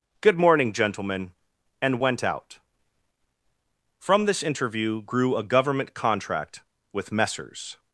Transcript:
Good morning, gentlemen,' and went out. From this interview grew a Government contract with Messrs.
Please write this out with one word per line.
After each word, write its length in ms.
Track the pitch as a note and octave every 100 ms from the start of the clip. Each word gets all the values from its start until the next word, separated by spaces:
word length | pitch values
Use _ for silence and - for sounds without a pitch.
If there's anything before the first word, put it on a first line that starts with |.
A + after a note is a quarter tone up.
| _ _
Good 160 | G#3+ E3+
morning, 360 | F3 D#3 B2
gentlemen,' 580 | G#2+ G#2+ G2+ G2 F#2+ F#2 _ _ _ _ _
and 180 | C3+ B2
went 240 | C3 A#2+
out. 360 | G2 D#2 _ - _ _ _ _ _ _ _ _ _ _ _ _ _ _
From 280 | - G3+ G#3
this 160 | F#3+
interview 600 | E3 C#3 B2+ A2 A2 A2
grew 340 | G2+ C3 B2+ A2+
a 80 |
Government 500 | G#2+ B2+ C3+ C3+ C3
contract 680 | - A#2 G#2 - E2 D2 - _ _ _
with 200 | G2+ -
Messrs. 680 | G#2+ G#2+ - C2 - - - _